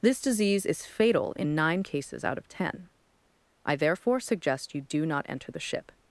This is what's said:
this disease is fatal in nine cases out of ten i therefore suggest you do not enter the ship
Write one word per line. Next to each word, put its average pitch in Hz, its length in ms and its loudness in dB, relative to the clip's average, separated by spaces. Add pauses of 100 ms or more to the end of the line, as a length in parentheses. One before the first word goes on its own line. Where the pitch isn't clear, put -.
this 254 180 4
disease 202 460 2
is - 180 0
fatal - 500 2
in 151 200 0
nine 160 300 2
cases - 400 -6
out - 160 -2
of - 80 -16
ten - 420 -6 (720)
i 147 120 0
therefore 175 440 2
suggest 156 540 -2
you 143 80 -4
do 151 240 -2
not 151 240 -2
enter - 220 -8
the - 80 -10
ship - 320 -6 (180)